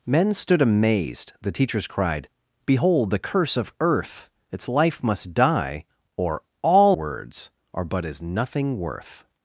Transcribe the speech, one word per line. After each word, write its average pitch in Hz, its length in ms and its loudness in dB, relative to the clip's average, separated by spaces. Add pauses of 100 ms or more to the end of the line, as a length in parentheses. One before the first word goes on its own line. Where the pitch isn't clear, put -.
Men 175 280 2
stood 170 300 2
amazed. 107 680 2 (100)
The 101 80 -2
teachers 113 340 -2
cried, 82 420 -2 (380)
"Behold 135 460 2
the 98 80 0
curse - 360 -2
of 117 240 -2
earth! 147 520 -2 (200)
Its - 160 -8
life 151 360 0
must 95 320 -2
die 92 500 0 (320)
or 82 240 -2 (220)
all 196 340 6
words 71 600 -6 (220)
Are 92 120 -4
but 85 200 -2
as 76 160 -6
nothing 120 580 -4
worth." - 460 -10 (200)